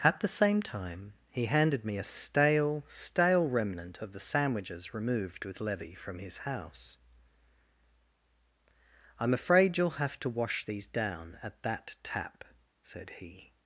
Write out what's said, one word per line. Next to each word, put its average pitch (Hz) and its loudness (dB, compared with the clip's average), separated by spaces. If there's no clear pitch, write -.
At - 4
the 208 0
same 208 4
time 95 -8
he 123 0
handed 143 2
me 107 -2
a 98 -4
stale 147 2
stale 175 2
remnant 98 0
of 98 -8
the 98 -10
sandwiches 110 -2
removed 110 -2
with 98 -8
Levy 87 -4
from 92 -10
his 92 -10
house. 104 -8
"I'm 120 4
afraid 180 6
you'll 175 0
have 139 -2
to 135 -2
wash 117 -2
these 104 -4
down 87 -4
at - -10
that - -6
tap," - -8
said - -14
he. 92 -16